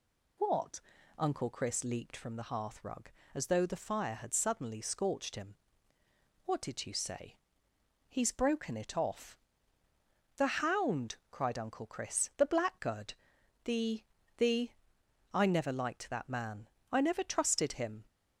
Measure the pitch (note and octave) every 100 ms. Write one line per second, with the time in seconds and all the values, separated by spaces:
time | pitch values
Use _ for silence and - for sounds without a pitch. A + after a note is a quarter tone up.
0 | _ _ _ _ G#4 E3+ - - - -
1 | - - D3+ C#3 B2 - B2 - B2 A#2+
2 | - - B2 A2+ A#2 A#2 G#2+ - G2+ A2
3 | - - - - - F3+ F3+ F#3 - G#3+
4 | D3+ A2 A#2 - A3 A3+ A#2 A2 - -
5 | G3 B2+ - A2 G2+ G#2 _ _ _ _
6 | _ _ _ _ - F#4 - B2 - -
7 | - F#2 E2+ - _ _ _ _ _ _
8 | _ C4 A#3+ - C4 D4+ - A2 G#2+ -
9 | C3 - - - _ _ _ _ _ _
10 | _ _ _ - C#4 - D#4 G4+ E4+ D3+
11 | A#2 - _ - B2+ A#2+ A2 - A2+ -
12 | - - - - C#4+ E4 F4+ - - G#2
13 | G#2 - _ _ _ _ - A#3 A3+ A3
14 | _ _ _ - A#3+ A#3 A#3+ - _ _
15 | _ _ _ E3+ G3 E3+ C#3+ C3 B2 -
16 | - A#2+ - B2+ A2 G#2+ G#2+ _ _ C4
17 | D4 F4 F#4 - - - D3+ - A#2 G#2+
18 | - _ _ _